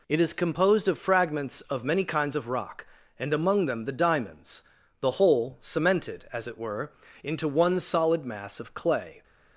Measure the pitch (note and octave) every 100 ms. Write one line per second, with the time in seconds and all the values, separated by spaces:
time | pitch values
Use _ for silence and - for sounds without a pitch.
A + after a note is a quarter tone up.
0 | _ D#3 E3+ - F3 D#3+ F#3+ G#3+ G3 D3
1 | - F#3 F3 D3 C3+ - - C3+ B2 F3+
2 | F#3 D3+ D3 C#3 A#2 B2 G2+ - - -
3 | _ _ C3+ D3+ F3 G3+ D#3+ A#2 A2+ C3
4 | E3+ D#3 G2 D2+ - - _ _ _ _
5 | C3 - F#3+ C3 B2 - - D#3 E3 F#3
6 | B2 F2+ - A#2+ A2+ A2 A2+ G#2 C#3+ _
7 | - - C#3+ D#3 D#3 C#3+ F3 F3+ - E3+
8 | E3 E3 C3 G#2 G2+ - A#2+ - E3+ C3
9 | F2 - _ _ _